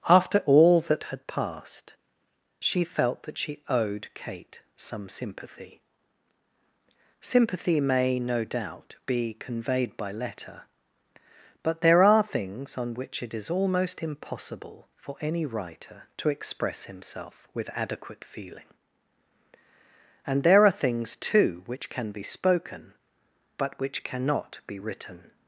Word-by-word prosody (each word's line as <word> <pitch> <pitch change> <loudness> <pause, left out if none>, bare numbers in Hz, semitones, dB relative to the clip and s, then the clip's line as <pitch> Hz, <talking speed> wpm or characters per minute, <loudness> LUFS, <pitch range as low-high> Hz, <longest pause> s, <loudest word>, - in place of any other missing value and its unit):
After 185 +3 +7
all 165 +5 +9
that 155 -1 -1
had - - -10
passed - - -7 0.6
she 180 - +2
felt 125 -7 -1
that 155 - -10
she 145 0 -4
owed 110 -5 -1
Kate - - -11 0.2
some 100 -2 -9
sympathy. - - -11 1.4
Sympathy 185 -9 +2
may, 130 -2 +2
no 120 -1 -1
doubt, 110 -7 -7
be 120 -3 -1
conveyed 120 +2 -3
by 100 -2 -5
letter; 115 +4 -8 1.0
but 165 0 -1
there 170 +2 +8
are 215 +2 +8
things 130 - -5
on 120 -2 -4
which 130 0 -6
it 115 -1 -7
is 110 +6 -6
almost 185 -1 0
impossible 155 -2 -8
for 140 - -11
any 160 +2 -2
writer 105 - -8
to - - 0
express - - -3
himself - - -12
with - - -5
adequate - - -6
feeling; - - -14 1.6
and 135 0 0
there 200 +5 +9
are 200 0 +4
things, 115 -3 -1
too, 90 - +3
which 125 +3 -7
can 115 -6 -5
be 100 0 -9
spoken, 180 - -1 0.6
but 140 0 -3
which 135 0 -3
cannot 130 +3 -3
be 100 - -9
written. 95 -4 -10
130 Hz, 125 wpm, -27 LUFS, 115-165 Hz, 1.6 s, all